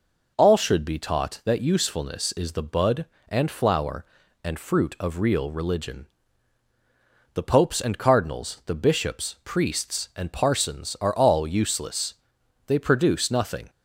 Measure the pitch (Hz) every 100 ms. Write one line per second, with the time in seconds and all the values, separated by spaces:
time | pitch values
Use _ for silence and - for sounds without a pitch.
0 | _ _ _ - 175 214 - 90 78 78
1 | - 78 69 - - 120 135 185 - 85
2 | 69 - - - 85 82 76 85 95 123
3 | 165 _ _ 113 156 - 113 85 73 65
4 | - _ _ _ 87 82 - 175 82 -
5 | 87 82 113 87 69 78 85 87 - 65
6 | 69 _ _ _ _ _ _ _ _ _
7 | _ _ _ - - 123 170 - 120 101
8 | 131 127 80 62 58 - - 80 131 160
9 | 80 - - - - 180 120 - - -
10 | - - 90 - 135 139 - 69 - -
11 | 98 - 127 80 78 98 104 - - -
12 | - - _ _ _ _ - 143 - 127
13 | 139 123 - 123 110 64 58 _